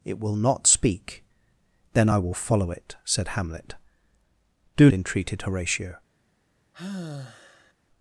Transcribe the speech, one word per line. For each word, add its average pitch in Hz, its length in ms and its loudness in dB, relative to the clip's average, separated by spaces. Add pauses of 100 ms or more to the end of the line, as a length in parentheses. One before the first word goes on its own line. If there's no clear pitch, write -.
"It 101 160 -8
will 107 160 -4
not 117 300 0
speak; - 580 2 (680)
then 110 160 6
I 104 100 4
will 90 140 -2
follow 98 380 0
it," - 340 -12
said - 240 -4
Hamlet. 82 460 -8 (1040)
"Do," 147 140 10
entreated 95 480 -4
Horatio. 92 560 -6 (2000)